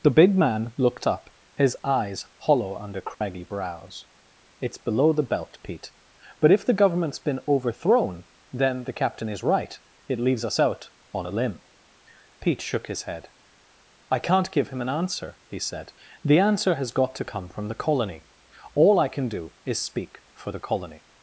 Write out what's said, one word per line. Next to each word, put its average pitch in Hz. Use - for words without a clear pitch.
The 147
big 175
man 117
looked -
up, 92
his 135
eyes 110
hollow 110
under 98
craggy 90
brows. 90
"It's -
below 131
the 147
belt, 85
Pete. -
But 156
if 202
the 208
government's 175
been 135
overthrown, 131
then 127
the 120
captain 120
is 104
right. 147
It 123
leaves 120
us 110
out 127
on 90
a 90
limb." 107
Pete 156
shook -
his -
head. -
"I 127
can't 180
give 143
him 131
an 123
answer," 156
he 98
said. -
"The 147
answer 196
has 135
got 131
to -
come 92
from 104
the 113
colony. 110
All 180
I 143
can 131
do 90
is 123
speak -
for -
the 95
colony." 85